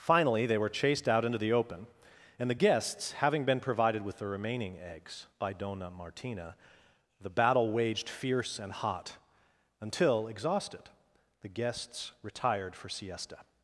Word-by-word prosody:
Finally 155 -9 +5
they 110 -2 +3
were 105 0 +1
chased 140 +7 +2
out 115 0 +5
into 115 0 +1
the 110 +1 +1
open, 120 -2 0 0.5
and 125 0 -1
the 125 - +2
guests 205 +5 +3
having 145 0 +2
been 130 -1 +3
provided 115 -3 +2
with 100 -2 -8
the 105 - -7
remaining 100 -1 -4
eggs 90 -1 -12
by 100 -1 -2
Dona 95 -1 -7
Martina, 90 +1 -10 0.6
the - - -9
battle 115 +4 +5
waged 115 0 0
fierce 130 -3 -2
and - - -9
hot - - -4 0.6
until, 110 +1 +2
exhausted, 110 -2 -3 0.5
the 105 - -12
guests 120 +3 -5
retired 95 -2 -2
for - - -14
siesta. - - -8
115 Hz, 150 wpm, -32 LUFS, 100-125 Hz, 0.6 s, Finally